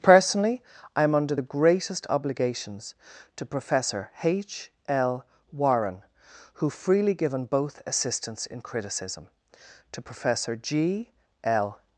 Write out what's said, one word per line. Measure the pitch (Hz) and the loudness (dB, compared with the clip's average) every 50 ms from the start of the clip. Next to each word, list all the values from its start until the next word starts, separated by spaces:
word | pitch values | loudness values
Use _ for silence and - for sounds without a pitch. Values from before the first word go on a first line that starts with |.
Personally | - 190 180 190 185 - - 202 202 220 247 254 _ - - - - - _ | 10 10 10 10 10 4 -2 0 0 0 -2 -4 _ -20 -20 -20 -20 -6 _
I | - 151 | 2 2
am | 151 151 | 4 4
under | 147 147 143 | 2 2 0
the | 147 139 | -2 -4
greatest | 127 127 - 139 151 165 175 185 - - 190 - - - | -4 -4 -2 4 4 6 4 4 0 -6 -10 -10 -2 -2
obligations | - 143 143 143 123 - 127 123 120 - - 107 101 101 - - - _ _ - - - - _ _ | -2 0 0 -4 -2 0 -2 -2 -2 -6 -10 -10 -12 -12 -14 -16 -20 _ _ -20 -20 -20 -20 _ _
to | - 175 | -14 -10
Professor | - 147 139 - - 151 135 127 - - 101 95 - _ - | -6 -6 -8 -2 0 0 0 0 -2 -6 -6 -8 -8 _ -2
H. | - 165 180 196 202 - - - - - _ _ _ | -2 0 0 0 -4 -8 -14 -14 -14 -16 _ _ _
L. | - 143 135 127 127 123 123 - _ _ _ _ _ | -2 0 2 2 0 -2 -4 -10 _ _ _ _ _
Warren, | - 143 143 135 127 117 107 98 92 98 - _ _ _ _ - - - - - _ | -6 0 2 2 2 2 0 -2 -4 -8 -18 _ _ _ _ -20 -20 -20 -20 -20 _
who | - 160 147 | -4 -4 -4
freely | - - - 190 190 202 208 202 190 | -4 -4 0 2 2 2 2 0 0
given | - 160 143 135 131 127 | 0 -2 -2 -2 -4 -4
both | 117 - 139 143 147 - - - | -2 0 0 0 -2 -8 -12 -10
assistance | - - - - 127 113 - - 117 110 - - | -6 -4 -4 -2 -4 -4 -6 -8 -10 -10 -10 -12
in | - - 123 | -12 -12 -14
criticism; | - - - 117 101 101 - - 95 92 - 80 78 _ _ _ _ _ - _ - - - - _ _ | -12 -6 -6 -6 -6 -6 -8 -8 -8 -10 -12 -12 -16 _ _ _ _ _ -20 _ -20 -20 -20 -20 _ _
to | - - | -16 -14
Professor | - - 117 - - 131 120 - - - 117 | -14 -14 -16 -2 0 0 0 0 -2 -6 -8
G. | 117 - - 147 151 156 175 196 214 233 _ _ _ _ _ _ _ | -8 -6 -4 -2 0 0 0 -2 -4 -8 _ _ _ _ _ _ _
L. | - 113 113 107 101 101 101 - _ _ _ | -2 0 0 2 0 -2 -6 -14 _ _ _